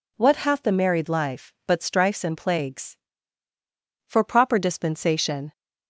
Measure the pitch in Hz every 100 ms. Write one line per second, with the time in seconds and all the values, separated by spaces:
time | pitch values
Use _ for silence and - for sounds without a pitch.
0 | _ _ 240 294 285 285 220 190 185 170
1 | 156 160 143 127 - _ - 170 - 190
2 | 190 202 170 160 - 170 139 131 - -
3 | _ _ _ _ _ _ _ _ _ _
4 | _ 226 214 233 254 220 180 - 165 156
5 | 175 160 - 143 147 _ _ _